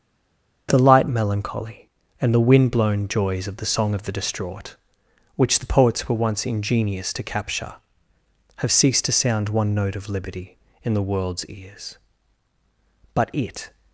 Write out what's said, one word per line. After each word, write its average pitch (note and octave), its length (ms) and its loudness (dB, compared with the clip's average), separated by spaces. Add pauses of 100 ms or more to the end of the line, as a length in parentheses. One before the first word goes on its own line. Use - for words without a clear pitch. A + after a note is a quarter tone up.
(680)
The C3+ 80 6
light C3 300 6
melancholy A2 800 -4 (320)
and A#2+ 100 2
the A#2 160 4
wind C3 220 8
blown G#2+ 380 2
joys F#2+ 400 -2
of G2+ 80 -8
the G2+ 100 -8
song G#2 300 0
of G2 80 -6
the G2 80 -6
distraught, - 640 -8 (600)
which - 220 2
the - 80 -4
poets - 420 2
were A#2+ 60 0
once A2 320 -2
ingenious G#2+ 680 -2
to - 100 -8
capture, - 500 -8 (840)
have - 120 -2
ceased - 360 2
to C3+ 60 -2
sound A2 360 0
one G#2+ 260 0
note G2+ 220 0
of G2+ 120 -10
liberty F#2 500 -8 (260)
in A#2 100 0
the G2+ 80 2
world's F#2+ 440 -2
ears. F#2+ 520 -16 (1160)
But A#2 180 0
it - 360 -6 (240)